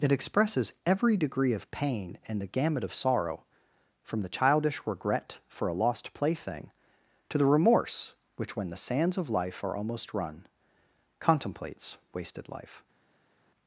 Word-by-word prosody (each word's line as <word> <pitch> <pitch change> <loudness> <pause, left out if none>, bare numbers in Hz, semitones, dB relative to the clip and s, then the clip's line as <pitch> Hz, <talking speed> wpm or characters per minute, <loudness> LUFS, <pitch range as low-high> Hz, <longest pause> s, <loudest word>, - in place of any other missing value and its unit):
It 145 -2 +3
expresses 210 +10 +3
every 195 +6 +4
degree 135 -7 +2
of 105 - -6
pain 110 -10 -3
and 110 -2 -3
the 100 - -5
gamut 135 - 0
of - - -5
sorrow, 130 -10 +1 0.6
from 110 -2 -4
the 90 - -6
childish 145 +5 +3
regret - - -2
for - - -4
a 85 - -1
lost 110 +5 0
plaything, 155 +3 -3 0.6
to - - 0
the 145 - +5
remorse 155 +12 +4 0.2
which, - - -5
when 95 -4 -3
the 85 - -9
sands 160 - +1
of 180 - -1
life 90 -5 -2
are 100 0 -3
almost 110 +3 -5
run, 90 -3 -5 0.7
contemplates 150 - 0 0.2
wasted - - -6
life. - - -13
130 Hz, 150 wpm, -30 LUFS, 100-150 Hz, 0.7 s, the